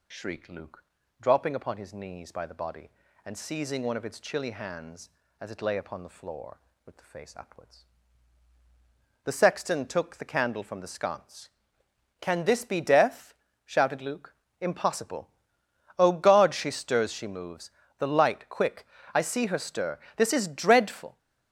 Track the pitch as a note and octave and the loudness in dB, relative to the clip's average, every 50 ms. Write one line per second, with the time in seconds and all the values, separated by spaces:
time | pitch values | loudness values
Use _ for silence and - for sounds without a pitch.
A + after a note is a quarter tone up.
0 | _ _ - - - - E2+ D2 - - F2+ E2 E2 D2+ - - _ _ _ _ | _ _ -16 -8 -8 -8 -8 -8 -12 -16 -14 -14 -14 -16 -20 -20 _ _ _ _
1 | _ _ _ _ A2+ B2+ B2+ C#3 - D#3+ C#3 B2+ - C3 A2 G2+ G2+ F2+ G2+ G2+ | _ _ _ _ 4 4 4 4 4 -2 -6 -4 -6 -6 -8 -8 -10 -12 -12 -12
2 | G2 F#2+ F2+ F2 E2+ - _ F2+ E2+ E2 E2+ E2 E2+ E2 D2+ D#2 D2+ - _ _ | -10 -10 -10 -12 -14 -10 _ -8 -8 -8 -8 -8 -8 -8 -10 -12 -20 -20 _ _
3 | _ _ _ _ _ G2+ G#2+ - - - D#3+ D#3 D3+ C3 C#3 C3 B2 A#2+ A#2 A2+ | _ _ _ _ _ -14 -12 -12 -10 -8 -6 -6 -4 -4 -4 -4 -4 -4 -4 -4
4 | G#2 G#2+ - - - - - D3+ C3+ B2 G#2+ G2 A2 F#2+ F2+ E2 D#2+ D#2+ E2+ F2+ | -6 -8 -12 -12 -12 -6 -6 -4 -4 -6 -8 -10 -10 -10 -10 -12 -12 -16 -16 -18
5 | - _ _ _ _ _ _ _ A2 G#2 A2 - G#2 G#2+ G#2 G2 F2+ - G#2 F#2+ | -20 _ _ _ _ _ _ _ -12 -12 -10 -4 -2 -2 -2 -2 -4 -8 -12 -12
6 | F2 F2 - - - F#2 D#2 C#2+ - - - _ _ _ _ _ _ - - - | -12 -16 -18 -16 -14 -12 -12 -12 -12 -14 -16 _ _ _ _ _ _ -20 -20 -20
7 | _ _ - E2 D2+ - - - - _ - - - _ - - _ _ _ _ | _ _ -18 -18 -18 -16 -18 -20 -20 _ -20 -20 -20 _ -20 -20 _ _ _ _
8 | _ _ _ _ _ _ _ _ _ _ _ _ _ _ _ _ _ _ _ _ | _ _ _ _ _ _ _ _ _ _ _ _ _ _ _ _ _ _ _ _
9 | _ _ _ _ _ C3 C3+ - G#3+ F#3+ G3+ - - - F3 D3 B2+ - - F3 | _ _ _ _ _ -8 2 6 6 6 6 4 -4 -2 -2 -2 -2 -2 -2 -2
10 | E3 - - - C#3+ - - C#3+ B2+ A#2+ A2 G#2+ G2+ - G#2+ G2 F#2 F#2 - - | -2 -2 -10 -16 -14 -4 0 0 0 0 -2 -6 -8 -8 -10 -10 -10 -14 -8 -6
11 | - - E2 - - _ - - - _ _ _ _ _ _ _ _ _ _ _ | -4 -6 -6 -8 -12 _ -20 -20 -20 _ _ _ _ _ _ _ _ _ _ _
12 | _ _ _ _ - F#3+ F3+ F3 E3 F3 A#3+ A#3 - _ G3 F3 C#3+ - C#3 C#3+ | _ _ _ _ -4 -2 -2 0 2 0 0 0 0 _ -4 -4 2 6 6 6
13 | F#3+ B3+ - - - - _ _ _ _ _ _ _ - - D#3 C#3 B2+ C#3+ C3 | 6 4 2 -10 -20 -20 _ _ _ _ _ _ _ -2 2 2 2 2 0 -6
14 | C3 C#3 D3 - - - _ _ _ _ _ _ F3+ F3+ E3+ - - F3+ - - | -8 -8 -8 -10 -14 -20 _ _ _ _ _ _ -4 -4 -4 0 -2 -2 -2 -2
15 | A2+ - F#2 D2+ - _ _ _ _ _ _ _ _ _ _ _ _ _ - - | -10 -8 -10 -10 -10 _ _ _ _ _ _ _ _ _ _ _ _ _ 2 4
16 | F3+ F3+ F3+ D#3+ - G3+ G3 G#3 G3 E3+ D3 - - D3 - - - - B2+ A#2 | 4 4 4 6 8 8 10 10 8 6 4 -2 -6 -6 -6 -6 -4 0 2 2
17 | A2 G#2 - - A#2+ G#2 F#2+ F#2 F2+ F2 E2+ D#2+ - - _ _ _ _ _ _ | 2 0 -4 -10 -10 -10 -8 -8 -10 -10 -12 -14 -16 -20 _ _ _ _ _ _
18 | D3 C#3 D3 D#3 D#3 B2+ G#2 - - _ - - G3 C3+ - - - _ _ - | -4 2 4 4 4 4 2 -4 -12 _ -4 -2 -2 -2 -2 -8 -20 _ _ -20
19 | - - - D3 E3 - - B3 A#3+ F#3 F#3 C#3+ - - - A2 F#2 E2 D2 - | -20 -2 -2 0 0 0 -2 -2 -2 -2 -2 -4 -6 -6 -4 -4 -4 -4 -4 -8
20 | - - - - A3+ A3 D4+ C#4 G3+ E3+ C#3 - - A3 A#3 B3+ A3 F#3+ - - | -14 -14 0 0 2 2 2 0 -2 -2 -8 0 6 8 8 8 6 2 -10 -14
21 | - - _ _ _ _ _ _ _ _ | -16 -18 _ _ _ _ _ _ _ _